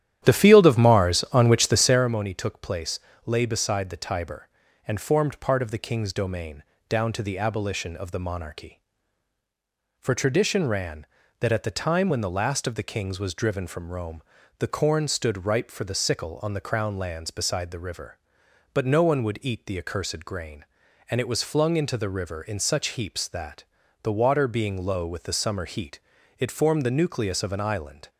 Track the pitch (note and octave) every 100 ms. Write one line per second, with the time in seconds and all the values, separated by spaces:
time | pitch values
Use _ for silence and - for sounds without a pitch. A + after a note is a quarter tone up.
0 | _ _ - - G3+ G#3+ E3+ A2+ A#2 A2
1 | F2 F2 - C3 A#2 A#2 - A2+ - B2+
2 | B2 A2+ G2+ F#2 A2+ - - F2+ D#2+ -
3 | _ _ - A#2 A#2+ A2+ - G2+ F#2+ F2
4 | - F2+ E2 D2 - _ _ _ - G#2+
5 | - D3+ D3+ - - C3 A#2 G#2+ - A2+
6 | G#2 G2+ F#2+ F2+ D#2+ D2 _ _ _ A2
7 | A2+ A2 G2+ F#2 A2 G#2+ G2+ F#2+ F2 E2
8 | F#2 F#2 F2+ F2 D#2 - - - _ _
9 | _ _ _ _ _ _ _ _ _ _
10 | - B2+ C#3 D3 G#3 G3+ D3 G2+ F2 D2+
11 | D2+ _ _ _ A#2 A2 A2 - D#3 F3
12 | G3 C3+ G2 F#2 A#2 C#3 - A2 - A2+
13 | F#2+ F#2 G2 - A2+ G2 F2 - E2+ F2+
14 | E2+ D#2+ _ _ _ _ A#2 - D3+ D#3
15 | D3+ - A#2+ G2 F#2 A2+ - - F#2 F#2+
16 | - C#3+ E2 D#2+ G#2+ G2 - A2 G#2+ G2
17 | F#2 E2 E2 - - F#2 F2 F2 F2+ E2+
18 | C#2 - _ _ _ _ _ C#3+ B2+ D3
19 | E3+ C#3 A2 G#2 C3+ A2 - F#2 - G2+
20 | F2 E2 - F#2 D#2+ D2 - _ _ _
21 | - A#2+ A#2+ A#2 - D3 D#3+ E3+ C#3+ B2
22 | G#2 F#2+ F2 D#2+ - G2+ - D3+ - -
23 | G2 - - F2 D2+ - - _ _ _
24 | A#2 G#2 A#2+ C#3+ C3+ A2+ G#2+ F#2+ F#2 F#2
25 | E2+ E2+ - - A2+ G2 E2 - D#2+ -
26 | _ _ _ _ A#2+ - D3+ D#3 B2 C3
27 | F3 - G#2 F2 G2+ G2 G#2 G2+ D2 D2
28 | -